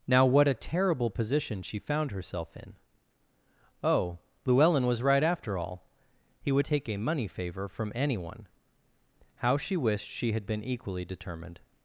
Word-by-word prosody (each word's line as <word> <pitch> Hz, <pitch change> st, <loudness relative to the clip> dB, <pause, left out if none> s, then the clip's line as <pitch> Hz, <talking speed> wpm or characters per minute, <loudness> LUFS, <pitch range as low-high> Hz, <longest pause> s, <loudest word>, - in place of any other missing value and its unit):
Now 130 Hz, 0 st, +7 dB
what 140 Hz, +3 st, +6 dB
a 140 Hz, -, +3 dB
terrible 160 Hz, -, 0 dB
position 115 Hz, -1 st, -1 dB
she 100 Hz, +4 st, -6 dB
found 150 Hz, +6 st, -1 dB
herself 90 Hz, -4 st, -7 dB
in. -, -, -15 dB, 1.1 s
Oh, 90 Hz, -1 st, +2 dB, 0.3 s
Llewellyn 135 Hz, +1 st, +5 dB
was 120 Hz, -1 st, +1 dB
right 140 Hz, +1 st, +5 dB
after 155 Hz, -, 0 dB
all! 90 Hz, +1 st, -7 dB, 0.6 s
He 140 Hz, -, -1 dB
would 140 Hz, +1 st, +3 dB
take 145 Hz, -4 st, -1 dB
a 105 Hz, -2 st, -2 dB
money 120 Hz, 0 st, -1 dB
favor 90 Hz, +2 st, -6 dB
from 105 Hz, +1 st, -5 dB
anyone. 120 Hz, -, -3 dB, 0.9 s
How 125 Hz, +4 st, +3 dB
she 190 Hz, +6 st, -2 dB
wished 110 Hz, -, 0 dB
she 115 Hz, -2 st, -1 dB
had 110 Hz, -2 st, -3 dB
been 105 Hz, 0 st, -3 dB
equally 105 Hz, -8 st, -4 dB
determined. 85 Hz, -1 st, -10 dB
120 Hz, 155 wpm, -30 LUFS, 95-140 Hz, 1.1 s, Now